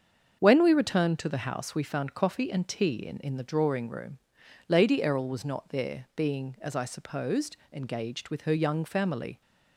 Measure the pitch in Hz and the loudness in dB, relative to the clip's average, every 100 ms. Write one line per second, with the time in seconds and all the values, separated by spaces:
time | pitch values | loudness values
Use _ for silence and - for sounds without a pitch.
0 | _ _ _ _ 196 285 339 302 233 185 | _ _ _ _ 8 8 8 6 4 2
1 | 170 160 160 135 123 123 - 156 143 147 | 2 2 -2 -4 -4 -6 -4 -4 -2 -4
2 | 139 - 190 - 254 180 180 - 185 113 | -4 0 0 0 -4 -2 -4 -2 -2 -2
3 | - - 143 131 123 156 156 131 117 113 | -8 -8 -6 -6 -2 0 2 0 -6 -10
4 | - 139 _ _ - - - 170 208 - | -12 -16 _ _ -20 -20 2 6 6 4
5 | 151 135 131 131 143 131 _ 139 - 135 | 2 0 -2 -4 -4 -6 _ -4 -4 -6
6 | 127 - 151 135 131 131 - 131 127 - | -10 -2 -2 -2 -6 -8 -6 -6 -6 -10
7 | - 143 127 226 294 - _ 147 131 117 | -10 -6 -2 -2 -4 -12 _ -10 -6 -6
8 | 117 123 - 151 - 156 156 156 156 196 | -6 -8 -8 -6 0 0 2 0 -2 -2
9 | 196 123 - - _ _ _ | -2 -2 -6 -12 _ _ _